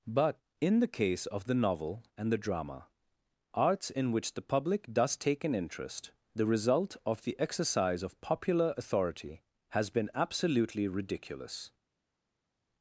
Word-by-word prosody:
But, 140 +7 +2 0.2
"In 195 +10 +5
the 245 - +5
case 90 - 0
of 100 -1 -5
the 125 - +1
novel 95 -3 0
and 110 +2 -1
the 115 - +4
drama, 80 - -5 0.7
arts 195 +1 +3
in 130 -2 0
which 115 -1 0
the - - -7
public 165 - 0
does 120 +4 +4
take 145 0 0
an 165 - +1
interest, 85 -5 -6 0.2
the 110 -1 +1
result 120 - +3
of 110 0 -1
the - - -5
exercise 90 -1 +2
of 95 -1 -8
popular 165 +1 +2
authority 85 -9 -2 0.3
has 105 -1 0
been 105 0 0
absolutely 125 - +2
ridiculous. 95 +1 -6
115 Hz, 145 wpm, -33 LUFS, 95-145 Hz, 0.7 s, In